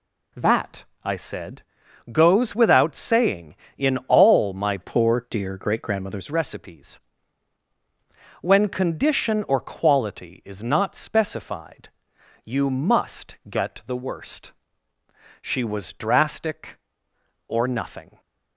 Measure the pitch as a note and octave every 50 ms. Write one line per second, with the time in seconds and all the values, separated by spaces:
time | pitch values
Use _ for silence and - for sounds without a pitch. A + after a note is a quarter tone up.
0 | _ _ _ _ _ _ _ B2+ B2+ F#3 - E3+ - - - - - _ _ _
1 | _ G2 G2+ F#2 - - - F#2 E2+ F2+ C3 - _ _ _ _ _ _ - _
2 | _ - A2 D3+ D#3+ E3+ F#3 A3+ B3 - - G#3+ A#3+ F#3+ D3+ C3 C#3 D#3+ - -
3 | - - A3+ A#3 B3+ E3+ G2+ E2+ E2+ D2+ - _ - - _ - C3+ C3+ C3 B2+
4 | - - A#2+ C#3 F#3 A3+ G#3 C#3+ G#2+ G2+ F#2+ F#2+ G2+ G#2 G2+ F#2+ _ - - B2
5 | A2+ A2+ A#2 B2 - _ - G#2 G2 F#2+ F#2+ F#2+ - G#2+ G#2+ A2+ - - G2+ G2
6 | F#2+ F#2+ F#2+ G2 F#2 - C#3+ E3 D#3 - - G2+ - F#2+ E2+ D2 C2+ - - _
7 | _ _ _ _ _ _ _ _ _ _ _ _ _ _ _ _ _ _ _ _
8 | _ _ _ _ - - - - - E3+ F#3+ G3+ G#3 G3+ - - F#3 E3+ E3 D3+
9 | F3 G#3 F#3+ - - - G#3+ G#3+ - - C#3 B2+ - - - - - D#3 C#3+ C#3
10 | A2+ G#2 - - F#2 E2+ F2+ - _ G2 G2 F#2+ G#2+ A#2+ C#3 E3+ G3+ - - -
11 | - - - A3 G#3 - - A2+ - - G2 E2 D#2+ E2+ - - - - _ _
12 | _ _ _ _ _ _ _ _ _ A2 A#2+ C#3 C#3 C#3 C3 C3 D3 F#3+ A#3+ G3+
13 | - - - - - - - _ _ G#2 G2 - G2 - _ - - B2 B2+ B2+
14 | B2 C3 F#2+ D#2+ - - - - - - _ _ _ _ _ _ _ _ _ _
15 | _ _ _ _ _ - - _ - - - C3+ B2 G#2+ G#2 G#2 F#2+ - - _
16 | - A2 A#2 C3+ D#3 D3 - - - D#3+ - _ - - - _ _ _ _ _
17 | _ _ _ _ _ _ _ _ _ _ A2+ A#2 A#2+ B2+ B2+ A2+ F#2 - - F#2
18 | D#2 - - _ _ _ _ _ _ _ _